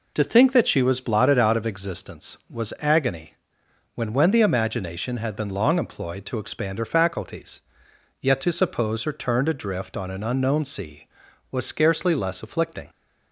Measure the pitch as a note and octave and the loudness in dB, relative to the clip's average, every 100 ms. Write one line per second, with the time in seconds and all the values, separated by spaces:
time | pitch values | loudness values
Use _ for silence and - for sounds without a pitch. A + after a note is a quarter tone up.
0 | _ - C#3+ A#3 C4 B3+ B3+ C#3 B2+ B2+ | _ -2 4 6 6 6 4 2 2 2
1 | - G#2+ C3 C3 A2 A2+ G#2+ F#2+ G2 F2 | 2 2 4 4 4 2 0 -4 -6 -6
2 | - E2 - - _ B2 A2 - D3+ D#3 | -8 -12 -12 -12 _ -6 -6 -2 2 2
3 | B2+ E2+ D#2+ _ _ _ _ _ _ - | 2 -4 -12 _ _ _ _ _ _ -4
4 | A2 A#2 E3+ A#3 G#3+ B2+ A2 A#2 F#2 E2+ | -2 4 4 4 4 2 0 -2 -4 -6
5 | - A#2+ A2 G2+ G#2 F#2+ A2+ C3+ A#2+ - | -6 -4 -4 -4 -4 0 2 0 -2 -6
6 | F2 F#2 - A2 G2+ - G2 G2 A2+ E3 | -6 -6 -6 -6 -6 -6 -4 -4 -2 2
7 | E3 A#2 F#2+ E2+ - - _ _ _ _ | 0 -2 -6 -10 -12 -16 _ _ _ _
8 | _ _ C3 C3+ F3 D#3+ - - A2 A2+ | _ _ 0 2 0 0 0 0 -2 -2
9 | D#3 - - A#2+ D3 D3 G2+ F#2 G2 A2 | -4 -4 -2 0 0 -2 -4 -4 -6 -8
10 | F#2 F#2+ A2 C3 C3 D3+ D3 - D#2 D2 | -6 -4 -2 0 0 0 -2 -6 -8 -12
11 | - _ - _ _ C3 - - D#3 D#3+ | -20 _ -20 _ _ -4 -4 2 2 2
12 | F3+ D3+ F#2+ - - - E3 - D2+ _ | 0 0 -2 -4 -6 -4 -2 -4 -12 _
13 | _ _ _ | _ _ _